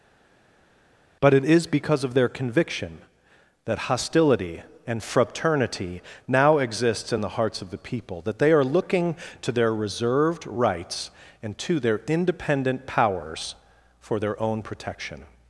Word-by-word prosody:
But 140 0 +7
it 135 -1 +6
is 165 +2 +5
because 150 -1 0
of 135 -3 -3
their 125 -3 +4
conviction 130 - -2 0.7
that - - -2
hostility, 105 - +1 0.2
and 115 -3 -4
fraternity, 120 - 0 0.3
now 135 +5 +6
exists 120 -3 -1
in 115 - 0
the 100 - -3
hearts 110 0 -2
of 100 -4 -13
the - - -9
people, 100 -8 -9
that 110 0 -5
they 150 +2 +5
are 145 -3 +7
looking 175 +3 +1 0.3
to - - -2
their 115 -2 +2
reserved 120 - 0
rights 95 -7 -2 0.3
and 105 -2 -9
to 175 -3 -1
their 115 -6 0
independent 155 -6 0
powers - - -1 0.4
for 110 - -4
their 105 0 -3
own 110 0 -2
protection. 105 - -10
125 Hz, 140 wpm, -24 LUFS, 110-150 Hz, 0.7 s, But